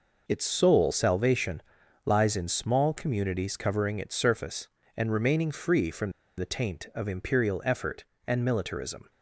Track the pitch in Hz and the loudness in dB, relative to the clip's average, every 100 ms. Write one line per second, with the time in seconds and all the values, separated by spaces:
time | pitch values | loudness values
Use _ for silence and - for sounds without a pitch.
0 | _ _ - 104 - - 180 131 76 - | _ _ -4 -4 -2 4 6 8 6 2
1 | 107 92 123 127 - 78 _ _ _ _ | 2 2 2 2 -2 -8 _ _ _ _
2 | - 107 110 104 85 - 107 127 147 156 | 0 4 4 0 -4 -4 0 2 2 0
3 | 160 107 98 90 95 - 104 104 101 104 | -2 0 0 -2 -4 -2 -2 0 -2 -4
4 | - - 123 110 - - - _ _ - | -8 0 0 0 -6 -10 -14 _ _ -6
5 | 113 107 120 160 160 - - 170 82 - | -2 0 0 0 -2 -6 0 0 0 -4
6 | 104 - _ - 92 - 113 78 - - | -6 -6 _ -8 -6 -4 -4 -6 -10 -8
7 | 104 92 - 131 110 92 131 123 78 - | -6 -6 0 2 2 0 -2 -2 -4 -8
8 | - _ - 123 120 113 90 73 67 - | -18 _ -4 0 2 0 -2 -6 -8 -10
9 | - _ | -18 _